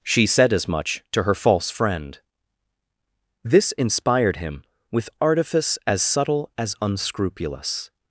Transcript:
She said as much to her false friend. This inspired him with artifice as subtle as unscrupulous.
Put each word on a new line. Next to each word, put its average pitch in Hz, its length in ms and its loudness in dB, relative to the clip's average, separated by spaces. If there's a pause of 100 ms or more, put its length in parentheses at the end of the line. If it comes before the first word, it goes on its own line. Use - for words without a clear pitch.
She - 220 2
said 127 260 4
as 95 160 0
much 78 440 -4
to 107 120 0
her 98 120 2
false 95 340 2
friend. 82 500 -4 (1200)
This 151 300 4
inspired 123 640 0
him 76 260 -8 (280)
with 113 180 -2 (120)
artifice 160 560 0 (100)
as 101 140 0
subtle 147 560 0
as 113 240 -4
unscrupulous. 90 1080 -6 (180)